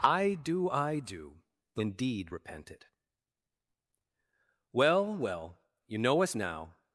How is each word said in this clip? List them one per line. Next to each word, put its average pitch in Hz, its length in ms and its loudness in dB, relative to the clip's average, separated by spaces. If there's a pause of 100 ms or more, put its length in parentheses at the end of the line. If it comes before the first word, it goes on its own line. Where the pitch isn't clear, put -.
I 190 300 4
do, 175 340 0
I 151 320 0
do, 82 440 -12 (320)
indeed, 107 580 -2
repent 80 400 -12
it."" - 140 -20 (1900)
Well, 175 420 4
well, 90 440 -4 (300)
you 107 100 -6
know 127 240 4
us 180 140 0
now. 82 420 -4 (200)